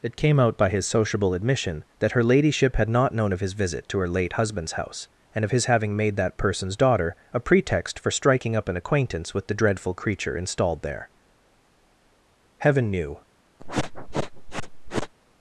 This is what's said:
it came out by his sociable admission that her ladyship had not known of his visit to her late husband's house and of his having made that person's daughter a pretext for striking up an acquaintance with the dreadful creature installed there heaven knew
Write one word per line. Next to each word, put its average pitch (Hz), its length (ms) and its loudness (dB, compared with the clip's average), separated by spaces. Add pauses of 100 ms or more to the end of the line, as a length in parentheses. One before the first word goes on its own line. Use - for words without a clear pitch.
it 117 140 -6
came 151 240 4
out 117 180 4
by 101 120 4
his 95 180 0
sociable 101 480 2
admission 92 500 -2 (140)
that 107 140 0
her 120 100 4
ladyship 135 520 4
had 110 140 2
not 123 240 2
known 107 180 0
of 92 80 -2
his 95 140 -4
visit 92 360 -4
to 101 100 -2
her 90 100 0
late 90 240 0
husband's 107 400 -4
house - 360 -8 (260)
and 110 100 0
of 101 80 -2
his 123 160 2
having 107 300 2
made 107 200 0
that 95 220 -2
person's 95 380 -2
daughter 107 400 2 (160)
a 123 80 -2
pretext - 580 0
for - 120 -2
striking 127 460 2
up 107 120 -2
an 90 80 -2
acquaintance 117 580 -2
with 101 140 -2
the 107 60 -2
dreadful 98 400 2
creature - 420 -4
installed 87 460 -2
there 71 280 -8 (1500)
heaven 135 320 4
knew 78 300 -4 (2250)